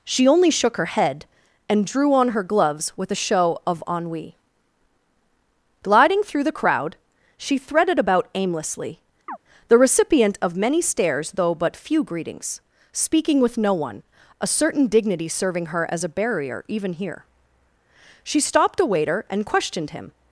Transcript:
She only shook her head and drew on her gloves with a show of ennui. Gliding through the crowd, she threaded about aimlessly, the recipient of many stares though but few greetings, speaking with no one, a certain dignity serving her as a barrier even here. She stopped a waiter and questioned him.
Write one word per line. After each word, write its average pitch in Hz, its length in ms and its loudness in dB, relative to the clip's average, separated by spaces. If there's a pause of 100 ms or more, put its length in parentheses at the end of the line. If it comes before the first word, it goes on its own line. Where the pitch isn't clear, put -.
She - 240 2
only 330 240 6
shook - 260 0
her 170 80 -2
head 156 400 -2 (440)
and 208 160 2
drew 277 280 0
on 254 160 4
her 214 140 -4
gloves 165 520 0
with 190 160 -8
a 196 100 -6
show 180 440 2
of 175 220 -4
ennui. 165 460 -8 (1500)
Gliding 294 400 4
through 285 220 -2
the 302 80 0
crowd, 147 440 -2 (420)
she - 200 -4
threaded 320 400 2
about 190 360 2
aimlessly, 165 680 -6 (680)
the 233 100 6
recipient 254 640 4
of 175 140 -2
many 262 260 0
stares 156 500 -2
though 175 220 0
but 165 220 -2
few - 280 -2
greetings, - 580 -10 (300)
speaking 311 480 0
with 240 180 2
no 202 160 2
one, 135 280 -4 (380)
a 196 80 -4
certain 294 400 0
dignity 190 400 0
serving 175 400 -4
her 165 220 -4
as 170 140 -4
a 175 60 -6
barrier 151 580 -4
even 185 280 -6
here. 170 300 -10 (1000)
She 302 160 -2
stopped 330 400 0
a 370 40 4
waiter 170 440 0
and 208 160 -4
questioned 180 460 -4
him. 113 220 -14 (180)